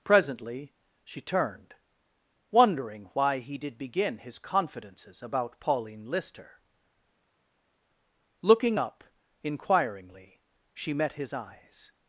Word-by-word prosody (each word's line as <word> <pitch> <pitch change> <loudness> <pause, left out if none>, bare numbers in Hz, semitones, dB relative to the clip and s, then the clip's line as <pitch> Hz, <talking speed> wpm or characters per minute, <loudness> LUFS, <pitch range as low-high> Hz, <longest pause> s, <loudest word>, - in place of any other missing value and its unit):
Presently 135 - +3 0.3
she - - -10
turned, - - -2 0.8
wondering 135 - +5
why 140 -1 +2
he 140 +3 -9
did 145 -5 -8
begin 135 - -2
his 120 0 -6
confidences 150 - -3
about 120 -1 -4
Pauline 110 -2 -2
Lister. - - -3 1.8
Looking 225 +2 +6
up - - -3 0.4
inquiringly, 100 - -1 0.3
she 150 - -4
met 150 0 0
his 140 -2 -5
eyes. 115 -8 -10
135 Hz, 100 wpm, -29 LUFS, 115-180 Hz, 1.8 s, Looking